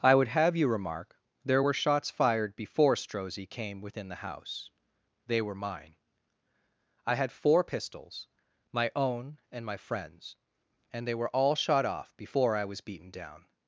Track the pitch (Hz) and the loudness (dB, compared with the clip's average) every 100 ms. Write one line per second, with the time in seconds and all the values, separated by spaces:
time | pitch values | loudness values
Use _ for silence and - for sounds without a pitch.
0 | 131 135 123 139 165 170 139 110 92 80 | 8 8 6 4 2 4 2 2 -2 -6
1 | - _ _ _ - 131 139 135 156 147 | -10 _ _ _ 0 2 2 2 2 2
2 | - - 131 113 107 - 107 - 147 117 | 0 2 2 2 -2 -6 -6 4 4 4
3 | - 104 95 98 95 - 107 98 101 107 | -2 -6 -6 -8 -10 -8 -8 -8 -10 -10
4 | 95 90 101 71 - - - _ _ _ | -10 -10 -10 -10 -10 -12 -14 _ _ _
5 | _ _ - 117 104 98 101 85 80 _ | _ _ -2 -2 -2 -6 -6 -8 -14 _
6 | _ _ _ _ _ _ _ _ _ _ | _ _ _ _ _ _ _ _ _ _
7 | - 123 131 - 147 165 170 120 - 78 | -4 -2 -2 2 4 4 4 -6 -6 -12
8 | 73 - - _ _ _ _ 123 117 - | -14 -16 -18 _ _ _ _ -2 -2 0
9 | 135 120 131 151 _ 123 113 101 - 110 | -2 -2 -10 -16 _ -10 -8 -8 -6 -8
10 | 78 82 - - _ _ _ _ _ 117 | -8 -16 -20 -20 _ _ _ _ _ -8
11 | 120 117 117 131 139 151 - 139 120 85 | -4 -4 -2 2 2 2 2 2 2 -4
12 | - _ 101 139 127 107 101 98 - 87 | -10 _ -4 2 2 0 -4 -8 -10 -14
13 | 90 90 80 78 85 _ | -12 -14 -14 -16 _ _